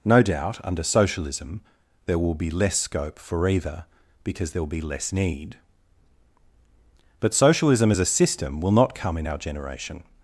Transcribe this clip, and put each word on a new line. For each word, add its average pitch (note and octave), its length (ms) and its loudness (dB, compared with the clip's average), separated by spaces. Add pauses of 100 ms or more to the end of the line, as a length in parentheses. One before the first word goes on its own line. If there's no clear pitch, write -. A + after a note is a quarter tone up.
No A2+ 160 8
doubt, F#2+ 420 -2
under F2 200 -4
Socialism, F2+ 760 0 (440)
there F2 140 0
will E2+ 160 0
be E2 160 -4
less F#2 260 0
scope - 420 -6
for F2 300 -2
either, E2+ 380 -2 (380)
because F2 280 -6
there F2+ 100 -4
will D#2 60 -4
be D#2+ 140 -6
less D2 320 -8
need. F#2 440 -4 (1600)
But G#2+ 140 0
Socialism, C3+ 580 4
as F#2 100 4
a F2+ 60 2
system, D2+ 540 0
will F#2 120 0
not A#2 240 4
come E2 220 -4
in D#2 100 -4
our D2+ 120 -4
generation. D2 680 -10 (180)